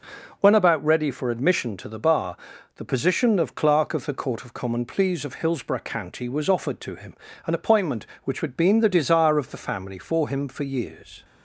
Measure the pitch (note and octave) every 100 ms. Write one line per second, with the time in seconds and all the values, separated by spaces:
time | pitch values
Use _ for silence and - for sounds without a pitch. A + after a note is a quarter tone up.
0 | - - - - G3+ G#3+ F3 D#3 D3+ D#3
1 | D3+ - B2 A#2 D3 F3+ B2 G2 G#2+ A2
2 | D#3 D3 F#2 F2 - - - _ A#2 C3
3 | D#3 - A#3+ G3+ D3 - D3+ D3 D3 D3+
4 | - C#3 C#3 A2+ A#2+ - B2 A#2 A#2+ -
5 | F#3+ E3+ C3 - E3 D#3+ - B2+ - A3+
6 | F#3+ - B2 C#3 D3 F#3 - A#2+ - E2+
7 | G#2 - - - - E3 - A3 F3 A#2
8 | - - - B2+ D3+ - E3+ A3 A3 E3+
9 | C#3 E3 D#3+ D3+ C3 - - G#2 F#2+ F#2+
10 | - E3 C#3 C#3 C#3 - C#3+ C3+ F2 D#2+
11 | - - _ _